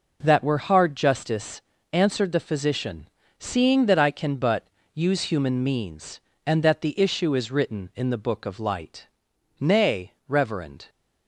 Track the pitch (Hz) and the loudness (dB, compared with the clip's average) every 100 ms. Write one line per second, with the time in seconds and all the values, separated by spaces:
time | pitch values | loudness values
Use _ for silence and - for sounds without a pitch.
0 | _ _ 147 151 143 147 - 190 175 139 | _ _ 4 4 4 -2 4 4 4 2
1 | 147 131 - 110 - - _ _ _ 170 | 0 0 -4 -6 -6 -16 _ _ _ 2
2 | 202 - 190 160 - 147 147 143 - 82 | 2 2 0 -2 -2 -2 0 -2 -6 -10
3 | 76 _ _ _ - 247 254 269 226 175 | -16 _ _ _ -4 2 4 4 4 4
4 | 147 - 151 139 123 107 _ _ _ 151 | 2 0 -4 0 0 0 _ _ _ -4
5 | 175 190 - 156 131 127 131 131 98 78 | 0 0 0 0 0 0 -2 -4 -6 -12
6 | - - _ _ - 160 156 151 156 170 | -16 -20 _ _ -2 2 2 2 -2 0
7 | 196 - 165 131 113 139 131 107 92 - | -2 0 0 0 0 -2 -2 -4 -8 -4
8 | 127 120 117 107 104 95 107 92 80 - | -4 -2 -2 -4 -6 -6 -4 -4 -8 -18
9 | - _ _ _ _ _ 143 214 190 101 | -20 _ _ _ _ _ 0 2 2 -2
10 | 92 _ - 143 120 101 78 69 - _ | -8 _ -2 -2 0 -4 -8 -16 -20 _
11 | _ _ | _ _